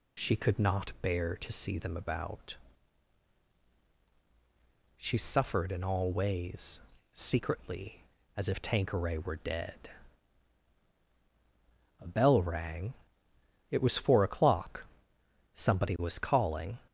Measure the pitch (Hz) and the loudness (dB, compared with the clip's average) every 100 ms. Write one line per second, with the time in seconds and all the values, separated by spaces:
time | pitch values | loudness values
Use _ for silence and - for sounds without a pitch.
0 | _ - - 120 - 104 101 98 - - | _ -8 -2 2 2 2 2 0 -4 -6
1 | 95 87 85 87 - - - 92 - 85 | -2 0 -2 -4 0 0 2 -2 -4 -6
2 | - 82 82 - - - - _ _ _ | -4 -4 -6 -10 -14 -18 -20 _ _ _
3 | _ _ _ _ _ _ _ _ _ _ | _ _ _ _ _ _ _ _ _ _
4 | _ _ _ _ _ _ _ _ _ _ | _ _ _ _ _ _ _ _ _ _
5 | - 117 - 139 131 98 90 90 92 92 | -2 2 4 2 2 -2 -2 -4 -2 0
6 | 92 92 101 92 87 - - - - - | 0 0 0 -2 -4 -6 -6 -8 -12 -20
7 | _ - - 127 - - - 92 95 - | _ -2 2 2 0 -6 -8 -10 -10 -16
8 | - _ _ - 98 95 - 107 95 90 | -20 _ _ -4 -2 -2 0 0 0 -2
9 | 85 80 80 80 - 82 87 - - - | -2 -4 -6 -6 -4 -6 -6 -12 -20 -20
10 | - _ _ _ _ _ _ _ _ _ | -20 _ _ _ _ _ _ _ _ _
11 | _ _ _ _ _ _ _ _ _ _ | _ _ _ _ _ _ _ _ _ _
12 | 87 107 131 123 87 82 82 80 101 - | -4 4 6 6 4 -4 -4 -6 -8 -10
13 | _ _ _ _ _ _ _ - 123 - | _ _ _ _ _ _ _ 0 2 0
14 | - 120 95 - 151 90 - - - - | 4 6 4 4 4 4 -2 -14 -16 -20
15 | _ _ _ _ _ - - 95 95 90 | _ _ _ _ _ -2 0 2 0 -2
16 | 85 - - 135 92 78 85 113 _ | -2 -2 2 2 2 -4 -8 -10 _